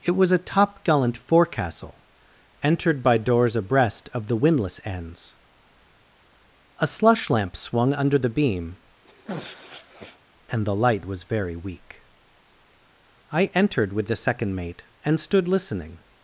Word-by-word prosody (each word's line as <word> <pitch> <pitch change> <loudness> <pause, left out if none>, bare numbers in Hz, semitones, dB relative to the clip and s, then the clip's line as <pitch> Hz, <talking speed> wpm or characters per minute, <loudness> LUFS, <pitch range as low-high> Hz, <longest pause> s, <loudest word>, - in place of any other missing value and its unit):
It 175 - +1
was 190 -1 +4
a 180 - +5
topgallant 175 -10 +1
forecastle, 165 - 0 0.6
entered 160 -2 +1
by 120 -3 +5
doors 120 0 +2
abreast 115 +1 +1
of 115 -4 -5
the 120 - 0
windlass 120 - +1
ends; 90 -4 -10 1.4
a - - +2
slush 225 0 +4
lamp 100 -5 0
swung 120 +9 0
under 140 0 +2
the 125 -4 -2
beam, 95 - -2 1.7
and 110 -4 -2
the 100 -2 -1
light 110 -4 +1
was 95 -3 -8
very 95 -4 -4
weak 85 -2 -13 1.3
I 180 +6 +3
entered 180 - +1
with 110 -1 -3
the 115 -2 -1
second 115 -5 -1
mate, 85 -2 -9 0.2
and 155 +1 +2
stood 185 +3 +1
listening. 95 - -3
120 Hz, 130 wpm, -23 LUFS, 100-160 Hz, 1.7 s, a